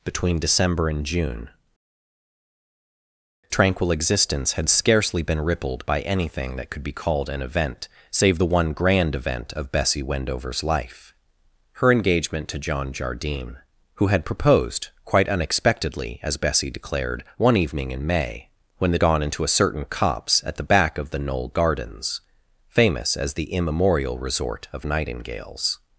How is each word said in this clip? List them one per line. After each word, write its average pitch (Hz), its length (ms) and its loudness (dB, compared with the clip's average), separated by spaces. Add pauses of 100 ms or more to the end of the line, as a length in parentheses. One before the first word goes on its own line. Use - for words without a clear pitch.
Between 87 360 0
December 82 500 2
and 76 160 -2
June 71 440 -2 (2000)
tranquil 95 440 2
existence 78 600 0
had 78 140 -2
scarcely 107 540 2
been 78 180 0
rippled 76 460 -2
by 73 160 0
anything 76 560 -4
that 64 100 -8
could 69 160 -10
be 73 80 -4
called 71 380 -2
an 69 120 -4
event, 69 460 -2 (220)
save 95 280 4
the 90 80 4
one 82 280 2
grand 87 420 2
event 62 380 -6
of 73 180 -6
Bessie 73 300 0
Wendover's 65 600 -4
life 78 520 -4 (600)
her 127 180 4
engagement 87 580 2
to 76 80 -6
John 69 340 -2
Jardine, 65 640 -6 (400)
who 98 120 4
had 98 180 2
proposed 101 640 2 (160)
quite 98 240 2
unexpectedly, 76 920 -2
as 73 140 -2
Bessie 69 340 0
declared, 62 540 -4 (140)
one 120 180 4
evening 71 360 0
in 67 140 -6
May, 65 440 -2 (300)
when 90 120 4
the 85 80 2
gone 80 220 4
into 73 240 -2
a - 80 0
certain 73 320 2
copse - 600 0
at - 120 -6
the 73 120 -6
back 92 280 4
of 73 140 -6
The 73 80 -4
Knoll 65 280 -4
gardens, 65 720 -2 (480)
famous 82 480 2
as 71 180 -4
the 80 200 -4
immemorial 80 640 2
resort 64 560 -6
of 69 120 -10
nightingales. 60 960 -6 (180)